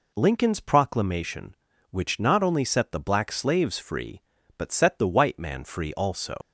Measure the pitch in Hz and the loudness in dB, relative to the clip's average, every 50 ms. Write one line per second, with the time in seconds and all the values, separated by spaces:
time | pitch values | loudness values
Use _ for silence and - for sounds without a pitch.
0 | _ _ _ 101 120 190 233 - 240 226 214 - - - - 147 139 - - 117 | _ _ _ 2 4 4 4 4 2 2 0 -2 -2 4 4 4 4 4 0 0
1 | 101 95 90 85 82 - - - 50 50 - _ _ _ _ _ _ _ - 92 | 0 0 0 -2 -4 -6 -8 -10 -12 -14 -20 _ _ _ _ _ _ _ -4 -4
2 | 87 - - - 101 127 175 208 196 185 170 151 131 - - 127 117 _ - 78 | -2 -2 -2 0 2 2 4 4 2 2 2 0 0 2 0 0 0 _ -4 -6
3 | 73 - 98 104 107 - - - - 131 160 185 170 104 - - - - 78 62 | 0 0 0 0 0 -2 -6 -2 -2 0 2 2 0 0 -2 -8 -8 -6 -6 -6
4 | 60 57 - - _ _ _ _ _ _ _ - 80 - - - 160 175 - _ | -6 -8 -12 -16 _ _ _ _ _ _ _ -8 -6 -6 0 2 2 2 2 _
5 | 110 92 85 120 147 139 - - 85 78 69 65 65 - - - 80 76 - - | -2 2 4 2 2 2 0 -6 -8 -8 -8 -8 -10 -10 -8 -6 -6 -6 -4 -2
6 | 95 98 92 - - - - - - _ | -2 -2 -2 -6 -8 -10 -10 -12 -12 _